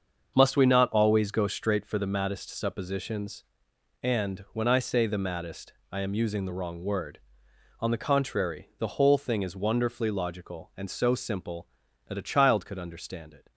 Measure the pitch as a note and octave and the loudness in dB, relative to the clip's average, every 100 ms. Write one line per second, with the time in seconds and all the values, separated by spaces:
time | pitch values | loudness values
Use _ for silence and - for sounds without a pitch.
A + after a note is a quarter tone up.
0 | _ _ _ C3 C3+ - C3 B2+ B2 A2 | _ _ _ 4 4 6 6 6 4 4
1 | G#2+ A2 G#2 A2 G2+ - - G#2+ - G#2 | 6 4 2 0 -2 -2 0 0 0 -4
2 | G2 G2 G2 G2 - - G2+ G2 F2+ F#2+ | -2 -2 -2 -4 -10 -6 -6 -6 -6 -6
3 | - G#2+ G2+ - _ _ _ _ _ _ | -4 -6 -6 -12 _ _ _ _ _ _
4 | B2+ A#2+ G2+ F#2 F#2+ A2 A2+ B2+ - B2 | -2 0 -2 -4 -8 -2 2 2 2 0
5 | A2+ G2+ F#2+ F2 E2+ - - _ _ G2 | 2 0 -2 -4 -6 -10 -16 _ _ -6
6 | G2 G2+ A2+ G#2 F#2 F2+ F2 E2+ F#2 G2 | -2 0 0 -2 -4 -4 -6 -4 -2 -2
7 | D#2 D2 _ _ _ _ _ _ A#2 A#2 | -4 -12 _ _ _ _ _ _ -2 -2
8 | - C#3 C3+ G#2 F2+ D#2+ - _ A2 - | 0 0 0 -2 -2 -4 -14 _ -6 2
9 | C#3 C#3+ - A2 F#2+ F2+ G#2 A#2+ A#2+ - | 4 4 2 -2 -2 -2 0 0 0 0
10 | A2 G2 F2 F2 - E2 D#2+ - G2 - | -2 0 -4 -6 -12 -12 -12 -10 -8 0
11 | B2 B2+ - G2 F2+ E2+ - _ _ _ | 2 2 -2 -4 -4 -8 -10 _ _ _
12 | _ G2+ - D3 C#3 A2 - F#2+ F2 - | _ -8 -2 4 4 4 -2 -8 -8 -10
13 | - F2 D#2 D2 _ | -10 -10 -10 -18 _